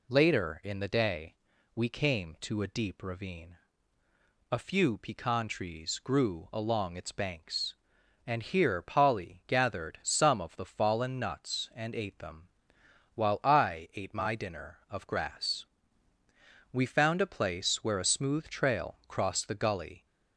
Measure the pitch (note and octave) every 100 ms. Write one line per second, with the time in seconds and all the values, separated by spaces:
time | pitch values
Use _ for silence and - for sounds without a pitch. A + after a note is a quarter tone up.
0 | - B2+ D#3+ C3+ E2 E2 G2+ G2 G2+ A#2
1 | A2 E2 D#2+ _ _ _ _ - A#2 -
2 | D3 A#2+ E2 - - G#2+ G2 - G#2 -
3 | F#2+ F#2 G2 E2+ E2+ F2 _ _ _ _
4 | _ _ _ _ _ A#2+ - F#3 E3 G2+
5 | - G#2+ B2 A#2 A2 - F2+ D#2+ D#2+ -
6 | - C3+ A#2 E2 E2+ A2 G#2+ A2+ F#2 F2
7 | - - G2 E2 - - - - _ _
8 | _ _ - A#2 - F#3+ D3 F2+ - C#3+
9 | C#3+ A2 E2 - - B2+ B2+ G2 D#2+ -
10 | - - D#3 A#2 E2 - F#2+ - G#2+ A2+
11 | B2+ C3 G#2+ - - - - A#2+ A2+ A2+
12 | G2+ _ E2 D#2+ E2+ _ _ _ _ _
13 | _ - G#2+ G#2 C3+ D3 G#2+ E2 E2+ -
14 | F#2+ G2+ A2 A2 G2+ D#2 D2 - _ G2
15 | - G2 E2 - - - - _ _ _
16 | _ _ _ _ - - _ B2+ B2+ -
17 | D3+ F3 G3 - G2+ F2 - - A2+ G2
18 | F#2 - C3+ D3+ - - C#3 G#2 - -
19 | _ - F#2+ - - G#2+ A2 G2 D#2 F2
20 | _ _ _